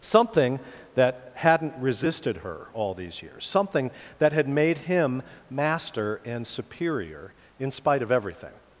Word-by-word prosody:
Something 215 - +5 0.4
that 125 0 +3
hadn't 160 -2 +4
resisted 160 +5 -1
her - - -11
all 105 -4 -2
these 90 -1 -10
years. - - -11
Something 195 -10 +1 0.3
that 150 -1 +5
had 155 -2 +3
made 150 +3 +3
him 155 -6 +1 0.3
master 145 -6 -1
and 120 0 -6
superior 120 - -6 0.3
in 135 +1 -3
spite 140 +1 +2
of 120 - -4
everything. 125 0 -1
135 Hz, 135 wpm, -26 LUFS, 125-160 Hz, 0.4 s, Something